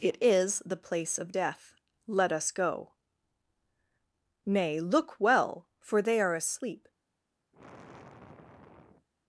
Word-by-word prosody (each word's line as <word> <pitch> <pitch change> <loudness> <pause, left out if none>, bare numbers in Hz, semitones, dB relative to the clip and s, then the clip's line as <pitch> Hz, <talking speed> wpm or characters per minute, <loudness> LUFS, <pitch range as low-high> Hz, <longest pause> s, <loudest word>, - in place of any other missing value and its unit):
"It - - 0
is 195 -3 +4
the 185 0 -6
Place 165 -2 -3
of 180 0 -10
Death. 190 0 -4 0.3
Let 190 -5 +2
us 155 -1 -1
go." 185 -2 -3 1.5
"Nay, 185 -7 0
look 300 - 0
well, - - +3
for 215 -2 +1
they 230 +1 +2
are 180 -4 +2
asleep. 165 0 -4
185 Hz, 105 wpm, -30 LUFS, 170-205 Hz, 1.5 s, is